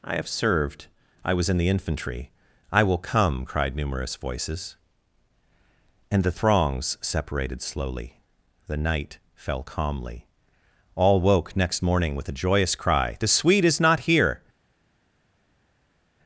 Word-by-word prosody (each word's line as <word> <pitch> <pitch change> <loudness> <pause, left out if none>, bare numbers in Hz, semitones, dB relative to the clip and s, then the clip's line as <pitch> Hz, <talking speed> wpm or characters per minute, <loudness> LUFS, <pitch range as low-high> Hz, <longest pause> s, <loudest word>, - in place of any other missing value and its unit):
"I - - -5
have - - -4
served, 70 -2 -1 0.4
I 90 - 0
was 90 0 0
in 95 - +2
the 85 +1 +1
infantry, 75 -9 -4 0.4
I 105 +1 +6
will 95 -4 +2
come!" 90 - 0
cried 65 0 -3
numerous 70 -4 -5
voices. 70 +6 -7 1.3
And 100 -2 +2
the 90 - +1
throngs 85 -8 +1
separated 65 -3 -4
slowly. 65 -2 -7 0.5
The 75 - -6
night 75 -1 -3 0.2
fell 65 - -6
calmly. 65 -4 -7 0.7
All 95 +1 +5
woke 95 -1 +2
next 90 -1 0
morning 90 -4 +1
with 70 - -8
a 65 - -8
joyous 95 -1 +3
cry: - - 0
"The 110 - -1
Swede 175 - +6
is 165 -1 +4
not 160 0 +5
here!" 165 -2 +3
85 Hz, 135 wpm, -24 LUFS, 70-95 Hz, 1.3 s, I